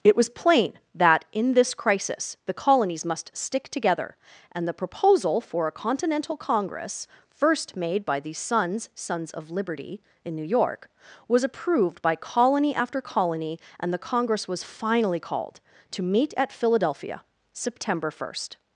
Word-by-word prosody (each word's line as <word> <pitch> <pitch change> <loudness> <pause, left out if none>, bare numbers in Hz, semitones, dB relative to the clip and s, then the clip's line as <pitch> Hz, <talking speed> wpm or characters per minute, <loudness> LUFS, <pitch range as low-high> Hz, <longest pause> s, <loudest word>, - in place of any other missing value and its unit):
It 210 0 +9
was 235 0 +4
plain 340 +8 +4 0.2
that, 165 -3 +6
in 235 +5 +1
this 250 0 +5
crisis, 200 -2 0
the 190 - -3
colonies 215 - +3
must 165 -1 -4
stick 265 -1 -3
together, 205 - 0 0.4
and 170 0 -4
the 170 - -5
proposal 385 - +4
for 170 -8 -2
a - - -3
Continental 300 - -2
Congress, 220 -10 -3 0.2
first 310 +1 +1
made 180 +3 -2
by 140 -6 -1
the 155 +2 -10
Sons 220 +3 -1
Sons 170 -3 -5
of 160 0 -12
Liberty 180 0 -6 0.2
in 170 -2 -6
New 155 0 -6
York, 240 +9 0 0.4
was 245 +2 +4
approved 270 - 0
by 165 -1 +3
colony 270 - +3
after 245 +2 -1
colony, 165 -9 -2 0.2
and 175 +1 -2
the 180 - -5
Congress 240 -4 0
was 180 -2 -4
finally 220 -6 0
called - - -6 0.3
to - - -5
meet 210 +11 +1
at 270 0 +1
Philadelphia, 230 -1 0 0.3
September 200 -9 -3
first. 150 - -8
205 Hz, 155 wpm, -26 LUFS, 170-250 Hz, 0.4 s, It